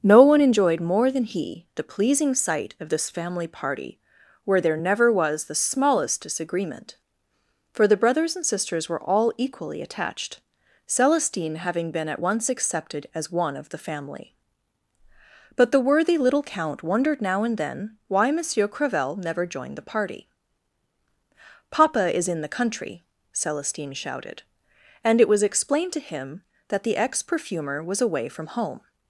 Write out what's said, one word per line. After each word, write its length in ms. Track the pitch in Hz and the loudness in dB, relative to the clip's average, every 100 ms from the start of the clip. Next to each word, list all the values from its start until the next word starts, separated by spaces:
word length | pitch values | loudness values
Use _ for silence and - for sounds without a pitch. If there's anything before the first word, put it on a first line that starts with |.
No 200 | 196 214 | 10 10
one 180 | 277 302 | 10 8
enjoyed 400 | 277 214 180 165 | 6 6 2 2
more 300 | 170 196 254 | 0 0 0
than 140 | 262 | 0
he 420 | 220 185 90 170 _ | -4 -4 -6 -10 _
the 80 | - | -12
pleasing 500 | - - 220 277 294 | -10 0 2 2 0
sight 400 | 262 - 156 - - | 0 -2 -4 -6 -12
of 100 | 156 | -4
this 200 | 156 - | -4 -2
family 360 | - 170 175 | -6 -6 -6
party, 540 | 165 - 139 139 65 - _ _ _ _ | -8 -6 -6 -6 -10 -16 _ _ _ _
where 160 | - 190 | 2 4
there 160 | 165 156 | 4 0
never 360 | 170 208 240 | 0 4 4
was 340 | 208 156 156 - | 4 0 -2 -4
the 100 | 151 | -4
smallest 680 | - 269 269 170 127 - | -2 0 2 2 0 -4
disagreement, 720 | 143 - 165 180 185 - - - _ _ _ _ _ _ _ | -6 -8 -4 -4 -4 -8 -16 -20 _ _ _ _ _ _ _
for 120 | - 208 | 2 4
the 120 | 202 | 6
brothers 360 | 226 269 330 | 4 2 -2
and 120 | 370 - | -2 -4
sisters 420 | 196 - 170 156 | -2 -2 -4 -4
were 140 | 165 | -6
all 320 | - 202 233 - | 0 2 2 0
equally 460 | 262 - 156 - | -6 -4 -10 -8
attached, 580 | 151 - 175 - - - _ _ _ _ - | -10 -6 -6 -6 -12 -14 _ _ _ _ -6
Celestine 680 | - 262 320 - - 160 156 | 2 4 4 0 -4 -6 -4
having 360 | 175 170 165 | -4 -2 -4
been 160 | 160 156 | -4 -4
at 140 | - | -2
once 320 | 175 220 226 | -2 -2 -2
accepted 580 | 247 - 165 - 151 - | -2 -2 -4 -6 -10 -8
as 180 | 160 160 | -10 -4
one 240 | 175 160 139 | -2 -2 -4
of 140 | 147 | -10
the 80 | 143 | -12
family. 560 | - 151 143 143 - _ _ _ _ _ _ _ - - _ - _ - | -8 -10 -10 -14 -18 _ _ _ _ _ _ _ -20 -20 _ -20 _ 2
But 160 | 240 | 4
the 80 | 277 | 4
worthy 380 | 254 294 330 339 | 4 2 2 2
little 260 | 254 285 | 2 2
Count 400 | 285 202 160 143 | -2 -6 -6 -6
wondered 380 | 160 208 294 294 | -2 0 0 -2
now 220 | 196 190 | -2 -2
and 120 | 233 220 | -2 -2
then 400 | 143 131 214 - _ | -4 -6 -10 -14 _
why 240 | 196 240 | 0 2
Monsieur 360 | 311 320 - 208 | 0 -2 -2 -2
Crevel 480 | - 294 160 135 190 | -2 -2 -2 -4 -4
never 300 | 170 165 175 | -6 -4 -6
joined 320 | 135 127 143 | -6 -10 -12
the 140 | - | -6
party. 360 | 214 202 - _ _ _ _ _ _ _ _ _ _ _ _ - - _ | -4 -4 -8 _ _ _ _ _ _ _ _ _ _ _ _ -20 -20 _
"Papa 460 | - 311 262 180 175 | 2 4 4 0 0
is 120 | 175 | -2
in 140 | 165 | -4
the 120 | 151 | -6
country," 520 | - 240 - - 180 _ _ _ | -4 -4 -4 -12 -14 _ _ _
Celestine 600 | - 165 151 143 - 143 | -6 -4 -4 -6 -8 -10
shouted, 480 | 135 147 127 - - _ _ _ _ _ _ 226 | -10 -8 -10 -12 -18 _ _ _ _ _ _ 2
and 160 | 233 | 6
it 60 | 220 | 6
was 120 | 208 | 6
explained 520 | 202 - - 285 359 | 2 0 0 -2 -2
to 120 | 320 - | -6 -8
him 380 | 151 135 165 _ _ _ | -10 -10 -14 _ _ _
that 160 | 196 | -4
the 140 | 233 - | -2 -2
ex 240 | 254 - | -2 -4
perfumer 600 | - 330 - 170 143 143 | -4 -6 -4 -6 -4 -6
was 200 | 165 196 | -4 -2
away 260 | 240 151 123 | 0 0 -4
from 200 | - 156 | -10 -8
home. 340 | - 185 120 _ _ | -6 -6 -8 _ _